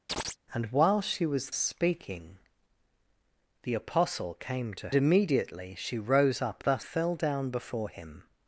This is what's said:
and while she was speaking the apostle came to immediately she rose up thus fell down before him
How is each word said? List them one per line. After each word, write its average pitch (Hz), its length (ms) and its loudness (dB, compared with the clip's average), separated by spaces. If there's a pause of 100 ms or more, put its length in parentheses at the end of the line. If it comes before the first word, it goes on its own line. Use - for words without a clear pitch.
(520)
and 117 180 -2
while 180 300 6
she - 240 -2
was 143 300 0
speaking 92 840 -2 (1200)
the 120 120 0
apostle 107 600 0
came 123 400 -4
to - 200 -8
immediately 139 840 4
she - 200 -6
rose 131 440 4
up - 240 -4
thus 135 260 0
fell 170 360 -2
down 139 340 -2
before 117 380 -4
him 80 360 -14 (220)